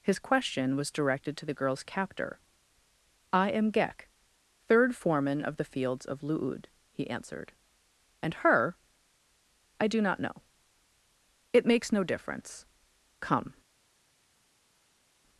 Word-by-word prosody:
His 195 -2 +1
question 135 - +1
was 145 +1 -2
directed 140 0 -1
to - - -10
the 150 - -3
girl's 135 +3 -2
captor. 195 -1 -5 0.9
"I 190 +1 +4
am 215 +1 +2
Ghek, - - -1 0.6
third 245 +2 +6
foreman 145 -6 0
of 150 - -5
the 155 - -1
fields 130 -3 -4
of 140 0 -8
Luud," 155 +2 -4 0.3
he - - -7
answered. - - -9 0.7
"And - - -3
her?" 335 - +4 1.0
"I 215 - +5
do 220 +1 +1
not 185 -4 +1
know." - - -3 1.2
"It 240 -2 +7
makes 235 0 +4
no 205 -4 +3
difference. 180 - -7 0.5
Come!" - - -1
165 Hz, 120 wpm, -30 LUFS, 140-220 Hz, 1.2 s, It